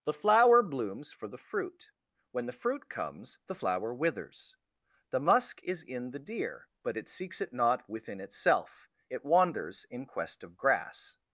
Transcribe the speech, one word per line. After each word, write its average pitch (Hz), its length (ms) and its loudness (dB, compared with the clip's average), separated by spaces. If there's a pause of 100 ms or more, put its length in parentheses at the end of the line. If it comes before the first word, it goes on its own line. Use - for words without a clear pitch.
The 151 100 -2
flower 233 500 6
blooms 131 500 -4
for - 160 -10
the 113 100 -10
fruit: - 540 -6 (400)
when 123 140 -4
the 120 80 -6
fruit - 340 -4
comes, 85 600 -8
the 185 80 -6
flower 101 380 -2
withers. 123 640 -6 (540)
The 131 100 0
musk 202 440 2
is 175 180 -4
in 127 300 -8
the 139 80 -8
deer, 143 480 -6 (160)
but 113 120 -2
it 110 120 -6
seeks - 340 -6
it - 100 -4
not 120 380 0
within 107 300 -8
itself: - 680 0 (220)
it 127 140 -6
wanders 143 680 2
in 127 160 -8
quest - 380 -8
of 87 140 -16
grass. - 600 -2 (160)